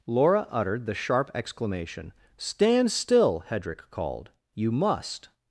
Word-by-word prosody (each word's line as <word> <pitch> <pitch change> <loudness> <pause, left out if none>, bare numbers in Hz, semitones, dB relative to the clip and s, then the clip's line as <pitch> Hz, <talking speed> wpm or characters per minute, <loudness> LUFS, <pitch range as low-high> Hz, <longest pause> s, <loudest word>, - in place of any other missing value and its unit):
Laura 140 - +4
uttered 110 0 -2
the 110 - -3
sharp 130 +5 0
exclamation. 100 -7 -7 0.2
"Stand 235 +3 +3
still, 240 +1 +4
Hedrick!" - - -7
called. - - -7 0.2
"You 110 +2 -1
must!" 120 - -2
120 Hz, 120 wpm, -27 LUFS, -, 0.2 s, Laura